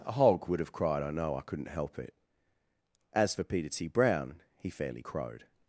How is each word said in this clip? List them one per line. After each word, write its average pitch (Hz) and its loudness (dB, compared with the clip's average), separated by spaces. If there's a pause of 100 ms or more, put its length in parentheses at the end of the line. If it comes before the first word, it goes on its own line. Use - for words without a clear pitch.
A - -6
hog 113 6
would 85 2
have 80 -4
cried; 73 0
I 73 -4
know 78 -2
I 67 -4
couldn't - -8
help 76 -6
it. - -12 (960)
As 107 4
for 92 -4
Peter 85 -2
T. - -6
Brown, 78 2 (140)
he - -8
fairly 64 -6
crowed. 58 -8 (240)